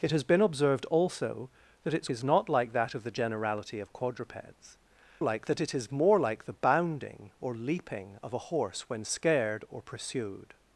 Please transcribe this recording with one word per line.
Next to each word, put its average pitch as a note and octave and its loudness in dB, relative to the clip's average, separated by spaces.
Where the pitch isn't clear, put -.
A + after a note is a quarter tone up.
It B2+ 0
has D3+ 2
been F3 6
observed C#3+ 4
also C3 0
that D#3 0
its - -4
is A#2+ -2
not D#3+ 4
like B2 2
that A#2 0
of A#2+ -8
the A#2 -4
generality A2 -2
of G2 -10
quadrupeds, - -8
like A2 -2
that D3+ 0
it D3+ -4
is A#2+ -4
more E3+ 6
like A2 -2
the A#2+ -10
bounding C3+ 0
or B2+ -4
leaping A2+ -6
of B2 -8
a B2 -2
horse B2 -4
when A2 -6
scared A2 0
or A#2+ -12
pursued. G#2+ -8